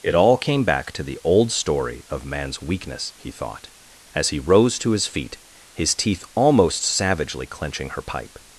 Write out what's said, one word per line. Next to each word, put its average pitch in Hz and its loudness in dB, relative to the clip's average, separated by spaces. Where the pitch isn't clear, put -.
It 85 0
all 110 6
came 143 0
back 69 0
to - -8
the 67 -8
old 107 4
story 62 -4
of 67 -8
man's 69 -8
weakness, 76 -8
he 60 -14
thought, - -12
as 76 -2
he 76 -4
rose 101 6
to 120 0
his 104 0
feet, - -8
his - -2
teeth - -2
almost 117 4
savagely 78 -2
clenching 73 -8
her - -8
pipe. - -10